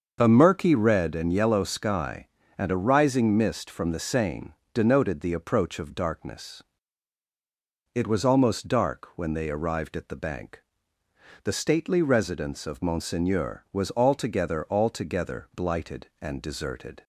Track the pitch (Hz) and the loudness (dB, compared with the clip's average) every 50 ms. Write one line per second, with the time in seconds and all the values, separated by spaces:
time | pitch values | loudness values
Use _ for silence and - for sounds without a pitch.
0 | _ _ _ - 120 113 113 120 156 185 190 - - 180 151 113 104 113 110 95 | _ _ _ 4 6 8 10 10 8 8 6 4 2 2 4 4 4 4 4 4
1 | 85 80 78 82 82 85 87 101 110 113 110 101 95 - - - - 107 101 90 | 2 0 -2 -2 -2 0 0 2 2 2 2 2 0 -2 -6 -4 -4 -2 -2 -2
2 | 73 64 53 - - _ _ _ _ _ _ - 98 80 92 92 92 120 135 147 | -4 -6 -8 -12 -16 _ _ _ _ _ _ -6 -4 -2 -2 0 2 4 4 4
3 | 151 143 123 131 117 110 101 107 113 95 85 - - - - - 92 85 82 80 | 4 4 2 2 2 4 4 4 2 0 -2 -6 -14 -16 -8 -4 -4 -4 -4 -4
4 | - - - 127 110 87 69 - - - - _ _ _ _ 120 107 113 131 143 | -6 -2 -2 0 0 -2 -4 -8 -12 -14 -20 _ _ _ _ 2 4 4 4 4
5 | 123 101 87 73 92 87 85 82 _ - 127 110 90 - - - 85 73 69 - | 4 0 -4 -4 -4 -4 -4 -4 _ -2 0 0 0 -2 -4 -10 -12 -10 -6 -4
6 | 92 82 76 _ - 62 57 - - - - - - _ _ _ _ _ _ _ | -4 -4 -4 _ -12 -14 -14 -14 -18 -18 -20 -20 -20 _ _ _ _ _ _ _
7 | _ _ _ _ _ _ _ _ _ _ _ _ _ _ _ _ _ _ _ 120 | _ _ _ _ _ _ _ _ _ _ _ _ _ _ _ _ _ _ _ -4
8 | 120 95 110 101 - 127 131 135 131 113 101 - - 78 127 120 101 76 65 _ | 0 0 0 2 4 4 4 6 4 4 2 -2 -4 -2 0 0 0 0 -4 _
9 | - - _ - 87 82 78 80 78 76 73 76 80 82 80 80 78 - - 82 | -16 -18 _ -6 -4 -4 -2 -2 -4 -4 -4 -4 -2 -2 -2 -4 -6 -6 -10 -12
10 | - - - 67 - 80 71 60 52 - - _ _ _ _ _ _ _ _ _ | -10 -10 -12 -8 -8 -8 -8 -8 -12 -16 -20 _ _ _ _ _ _ _ _ _
11 | _ _ _ _ _ - - _ _ 104 95 - - - 156 165 - - 185 175 | _ _ _ _ _ -20 -20 _ _ -6 -4 -4 -2 0 -2 -2 0 -2 0 0
12 | 170 139 131 113 95 90 87 71 76 71 71 - - 80 73 - - 87 82 82 | 2 2 2 2 2 -2 -6 -6 -6 -8 -8 -8 -10 -12 -8 -4 -4 -2 -2 -2
13 | - - - 85 85 92 98 90 71 58 52 - _ _ - 98 95 - - 117 | -4 -4 -4 -2 0 0 0 -2 -2 -4 -8 -12 _ _ -6 -4 -4 -4 0 0
14 | 123 135 143 - - 117 95 101 87 76 85 78 - _ 98 104 110 113 - - | 2 2 2 0 -4 -4 -2 -4 -2 -2 -4 -6 -4 _ -2 0 0 -2 -2 -6
15 | 104 73 101 90 82 - 64 57 - _ _ - 87 87 85 82 76 - 76 62 | -8 -4 -4 -4 -4 -4 -8 -12 -12 _ _ -6 -4 -4 -4 -4 -6 -8 -14 -14
16 | - _ _ _ - 76 69 67 65 78 69 - 78 67 64 - - 65 - - | -14 _ _ _ -10 -8 -8 -8 -8 -10 -10 -8 -8 -8 -8 -10 -14 -18 -18 -18
17 | _ | _